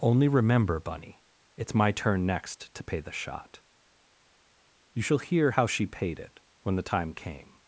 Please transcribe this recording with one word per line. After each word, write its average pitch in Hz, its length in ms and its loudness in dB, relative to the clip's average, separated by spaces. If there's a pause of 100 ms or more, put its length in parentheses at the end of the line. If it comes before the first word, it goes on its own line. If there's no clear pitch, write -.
Only 127 260 6
remember, 113 520 4
Bunny, - 440 -12 (320)
it's - 200 -8
my 107 160 6
turn 95 340 0
next - 480 -6
to - 100 -14
pay - 180 -6
the 78 100 -14
shot!" - 500 -12 (1300)
You 117 100 -4
shall 147 160 0
hear 160 320 0
how 120 180 2
she - 180 -2
paid 87 340 -6
it - 200 -16 (220)
when 95 160 -2
the 92 40 -2
time 85 320 -4
came. - 440 -14 (100)